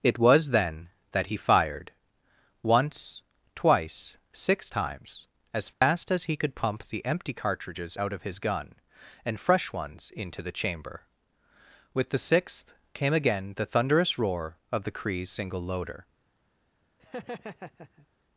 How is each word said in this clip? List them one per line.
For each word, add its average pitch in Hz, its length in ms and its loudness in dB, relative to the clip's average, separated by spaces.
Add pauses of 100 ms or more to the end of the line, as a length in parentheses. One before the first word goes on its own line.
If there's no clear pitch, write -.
It 120 140 4
was 139 320 6
then 85 400 0 (220)
that 92 160 0
he 104 100 -4
fired. 80 540 4 (720)
Once, 123 580 2 (340)
twice 101 640 2 (160)
six - 380 0
times, - 560 -6 (300)
as 107 140 -4
fast 156 420 2
as 180 140 0
he 156 100 -2
could 147 180 -2
pump 107 340 -2
the - 160 -6
empty 139 300 -4
cartridges 87 640 -6
out 101 140 -2
of 95 120 -8
his 92 180 -6
gun 87 340 -4 (500)
and 113 140 -4
fresh - 320 2
ones 82 460 -8
into 90 260 -4
the 87 80 2
chamber. - 520 -6 (920)
With 131 140 0
the 131 100 0
sixth - 540 0 (200)
came 143 200 0
again 104 420 0
the 107 100 -2
thunderous 143 540 2
roar 87 380 -2 (120)
of 107 140 -2
the 101 80 -6
Cree's 92 400 -4
single 92 320 -4
loader. 90 460 -6 (2250)